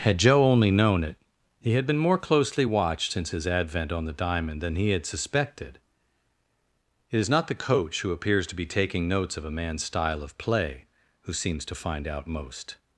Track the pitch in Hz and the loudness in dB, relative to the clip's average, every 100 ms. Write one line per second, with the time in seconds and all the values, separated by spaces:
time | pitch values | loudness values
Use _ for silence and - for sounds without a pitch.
0 | 110 92 120 143 135 123 104 98 110 92 | 2 6 6 8 8 6 6 6 4 2
1 | 78 - _ _ _ _ 117 120 135 151 | -2 -8 _ _ _ _ -2 0 0 0
2 | 165 185 - 151 139 - 127 104 87 82 | 2 0 2 2 2 0 0 2 0 -2
3 | - - 82 87 85 90 80 85 78 85 | -4 -4 -4 -4 0 0 0 -4 -4 -4
4 | 80 73 87 87 80 76 85 80 104 92 | -4 -4 -2 -2 -2 -4 -4 0 0 0
5 | - - - 143 143 - 67 67 _ _ | -2 -8 -2 -2 -2 -8 -16 -16 _ _
6 | _ _ _ _ _ _ _ _ _ _ | _ _ _ _ _ _ _ _ _ _
7 | _ 113 104 151 165 131 - 117 82 - | _ -2 2 2 0 -6 2 2 2 -4
8 | 101 82 104 101 90 87 87 104 98 92 | -4 -2 0 0 0 -8 -4 -2 0 0
9 | 85 98 90 - 76 78 82 80 - 90 | 0 0 -2 -6 -6 -4 -4 -6 -4 -2
10 | 80 78 71 - - 113 80 65 _ _ | 0 -2 -8 -8 -2 0 -2 -8 _ _
11 | _ _ - 87 95 76 - - 90 78 | _ _ -10 -6 -4 -4 -6 -8 -6 -6
12 | 73 73 78 78 67 - - - _ | -6 -8 -6 -8 -8 -14 -16 -18 _